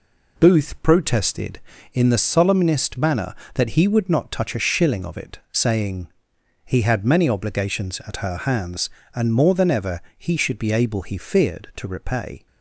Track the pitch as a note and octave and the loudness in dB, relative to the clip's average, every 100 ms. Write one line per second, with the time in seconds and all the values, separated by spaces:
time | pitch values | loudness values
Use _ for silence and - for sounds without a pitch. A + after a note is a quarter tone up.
0 | _ _ _ _ E3+ E3+ - - - F3 | _ _ _ _ 6 6 2 -2 2 4
1 | D3 A2+ G2 - G2 F#2 - - - B2+ | 4 0 0 -6 -10 -10 -20 -20 -8 2
2 | B2 A#2 - E3 F3+ F#3+ E3+ D3+ - B2+ | 2 2 2 2 4 4 2 0 -4 -2
3 | D#3 B2+ F2 - - - A#2 - G3 G#3+ | 0 0 -4 -12 -8 -2 0 2 4 2
4 | F3+ D#3 - - - A#2 - - E3+ G2+ | 2 -2 -2 -6 -4 -4 -4 0 0 0
5 | F2+ D#2+ - - _ - B2 A2+ G2+ F#2 | -6 -10 -12 -16 _ -2 0 0 -2 -6
6 | F2 _ _ _ _ _ - B2+ G#2+ A2 | -10 _ _ _ _ _ -2 0 2 0
7 | G#2 E3 D#3+ G2+ G#2+ - G2 - F#2 - | 2 2 2 0 -4 -4 -4 -4 -6 -8
8 | - - G2 E2+ - B2 F2 F2 - - | -12 -8 -6 -4 -2 -2 -4 -8 -8 -10
9 | _ - A#2 A2+ D#3 F#3 F3+ A#2+ F#2 F2 | _ -4 0 4 4 4 2 2 -2 -6
10 | - _ - E3+ - A2+ G#2+ A2 A#2+ G#2 | -10 _ -4 -2 -2 -2 0 2 0 -2
11 | - G2 - G3 B2 E2+ - - G2 F#2 | -6 -8 0 2 2 -2 -14 -12 -10 -6
12 | - B2 - C2+ _ _ | -4 -4 -6 -14 _ _